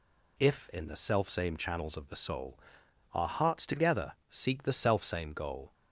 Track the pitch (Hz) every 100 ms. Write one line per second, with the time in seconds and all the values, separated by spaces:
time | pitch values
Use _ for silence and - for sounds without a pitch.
0 | _ _ _ _ 135 139 - 85 80 -
1 | - 101 98 - 90 78 - 85 78 80
2 | 71 - - 71 65 - - - _ _
3 | _ 87 85 - 160 - - 143 165 123
4 | 71 - _ - - 135 - 131 117 110
5 | - 85 78 73 73 65 69 _ _